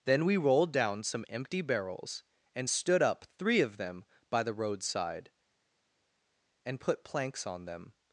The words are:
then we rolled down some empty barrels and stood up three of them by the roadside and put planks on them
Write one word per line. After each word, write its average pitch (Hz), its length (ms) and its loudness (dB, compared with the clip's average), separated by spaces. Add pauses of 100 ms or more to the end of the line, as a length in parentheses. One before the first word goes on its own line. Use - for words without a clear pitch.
then 139 200 4
we 196 120 4
rolled 151 340 6
down 110 320 0
some 113 260 -6
empty 131 320 -6
barrels 104 600 -4 (320)
and 127 140 -4
stood 175 340 2
up 120 220 2 (140)
three 220 220 2
of 104 180 0
them 90 280 -8 (260)
by 117 120 2
the 110 120 -2
roadside 98 760 -4 (1400)
and 127 140 -6
put - 240 -2
planks 131 420 -4
on 90 200 -8
them 87 280 -12 (180)